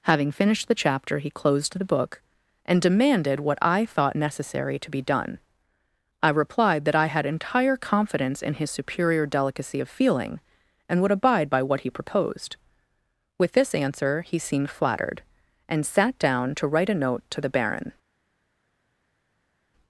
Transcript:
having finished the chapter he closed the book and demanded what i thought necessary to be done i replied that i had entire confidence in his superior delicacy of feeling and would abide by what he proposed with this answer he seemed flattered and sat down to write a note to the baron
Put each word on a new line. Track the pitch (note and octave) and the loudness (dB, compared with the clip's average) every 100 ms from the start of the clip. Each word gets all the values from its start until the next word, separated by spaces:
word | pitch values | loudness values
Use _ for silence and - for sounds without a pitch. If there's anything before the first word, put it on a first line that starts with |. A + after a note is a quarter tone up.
having | - D#3 C#3+ | 4 2 2
finished | - G3+ A3 - | 0 0 0 0
the | |
chapter | A3+ D#3 C3+ - D3 | 0 2 0 -2 -6
he | D3 | -6
closed | - D3 C#3+ D3 F#3 | -2 0 0 -2 -6
the | |
book | F#3+ C#3+ - - _ _ _ _ | -2 0 -2 -8 _ _ _ _
and | - F3+ | 0 2
demanded | F3 F#3+ C#4 A#3 C#3 C#3 | 4 4 4 2 0 -2
what | D3 C#3+ | -2 0
i | - F#3 | 2 2
thought | A3+ - C#3 | 0 0 0
necessary | - D3+ - C#3+ C3+ C3+ C#3 | 0 -4 -4 -6 -6 -4 -6
to | - | -6
be | C3+ | -6
done | C3 C3+ - - _ _ _ _ _ _ _ _ | -2 -2 -2 -12 _ _ _ _ _ _ _ _
i | D#3+ | 2
replied | D3+ D3 - A3 D#3 | 2 0 2 2 2
that | D3 | 2
i | D#3 D#3 | 2 2
had | D#3+ | 0
entire | C#3+ D#3 - B3+ C4 | -2 -4 -2 0 2
confidence | C4 - G#3 G#3+ D3 C3 C#3+ | 0 0 0 0 -2 -2 -2
in | - | -4
his | D3 D3+ | -4 -4
superior | - - - E3+ D#3+ D3 | -6 -8 -2 0 2 0
delicacy | C#3 C3+ - C3+ C#3 | 0 0 -4 -8 -6
of | C3 | -8
feeling | - C4 C#3+ D2+ E3 _ _ _ _ - | 0 2 2 -2 -10 _ _ _ _ -2
and | F3 | 0
would | G3 | 2
abide | G3 C4 A3 D3 | 4 4 2 2
by | C3 | 0
what | C3 C3+ | 2 0
he | C3 | -2
proposed | - - G3+ - - - - _ _ _ _ _ _ _ _ | -8 -4 -2 -2 -6 -14 -18 _ _ _ _ _ _ _ _
with | F3 | 2
this | B3+ C4+ | 4 2
answer | D#3+ C#3 - C#3 D3+ | 0 -2 -2 -2 -2
he | F3+ E3 | -4 -6
seemed | - C#3 C#3 | -2 -2 -2
flattered | - C#3+ A2 - - _ _ _ _ - | 0 -2 0 -4 -8 _ _ _ _ -4
and | D#3+ | -4
sat | D3+ - A3 - | 0 2 2 2
down | D3 B2+ B2+ - | 0 0 -2 -2
to | C#3+ | 0
write | D#3 G3 | 0 0
a | |
note | F#3+ C3 B2 _ | 0 -2 -2 _
to | - | -6
the | C3+ | -2
baron | C3 G#2+ - - _ _ _ _ _ _ _ _ _ _ _ _ _ _ _ _ _ _ _ | -2 -2 -4 -8 _ _ _ _ _ _ _ _ _ _ _ _ _ _ _ _ _ _ _